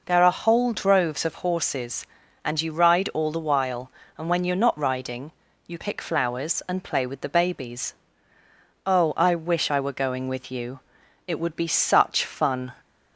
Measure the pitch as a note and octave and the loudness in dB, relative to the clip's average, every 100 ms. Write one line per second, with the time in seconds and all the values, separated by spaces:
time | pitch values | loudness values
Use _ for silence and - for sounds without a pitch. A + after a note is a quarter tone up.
0 | - F3 F3+ - - A#3 B3 A3 G3 G3 | 2 6 6 4 2 4 2 0 4 4
1 | E3+ D3+ D#3+ - F3+ E3+ - C3+ A#2+ - | 4 0 -4 -2 -2 -2 -2 -4 -6 -10
2 | - _ _ _ C#3+ D3+ D#3+ D#3 E3+ F3 | -14 _ _ _ -4 -4 -4 2 4 4
3 | F#3+ - D#3 D#3+ D#3 C#3+ C3 B2 C3 - | 0 -2 -2 -2 0 0 0 -4 -8 -18
4 | - - E3 F3 F3+ F3+ A3+ - C#3+ B2+ | -20 -8 -2 0 0 2 2 2 0 0
5 | B2+ A#2+ D3 _ _ _ - E3+ - - | -4 -10 -10 _ _ _ -12 -8 -6 -6
6 | - D#3+ B2 B2 D3+ - - F#3 - C#3 | -2 0 0 -2 -4 -6 -4 -6 -2 -2
7 | B2+ C3+ C#3+ E3+ F3+ D#3+ B2 A#2+ - _ | -2 -6 0 0 0 -4 -8 -8 -10 _
8 | _ _ _ _ _ _ _ _ - F#3 | _ _ _ _ _ _ _ _ 0 2
9 | E3 - F3+ E3+ D#3+ E3 - C#3+ C#3 C3+ | 2 2 2 2 0 -2 0 0 -2 -2
10 | C3+ B2+ C3 C3 - B2+ A#2+ C3+ _ _ | -2 -2 -4 -4 -6 -6 -6 -8 _ _
11 | _ _ - E3+ E3 E3 E3 - - D#3+ | _ _ -8 -4 -4 -4 -2 -2 4 4
12 | C3 - - - C#3+ B2+ B2+ - _ _ | 4 0 -4 -2 0 0 -6 -10 _ _
13 | _ | _